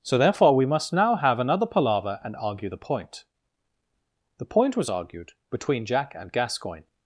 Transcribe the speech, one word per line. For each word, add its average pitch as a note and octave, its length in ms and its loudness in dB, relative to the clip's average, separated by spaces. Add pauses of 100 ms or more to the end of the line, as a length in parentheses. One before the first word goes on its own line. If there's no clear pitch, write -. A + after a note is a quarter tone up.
So - 140 0
therefore C#3+ 380 6
we C3 100 4
must D3+ 280 -2
now A3 220 2
have C3 240 2
another D#3 260 0
palaver G#2 580 0
and G#2+ 120 -10
argue G#2 340 -6
the F#2 80 -8
point." - 480 -8 (1120)
The B2+ 60 -8
point B3+ 300 2
was G3+ 140 0
argued F2 460 -8 (160)
between A#2+ 380 -4
Jack C3 260 -2
and F2+ 180 -14
Gascoigne. G2 520 -4 (240)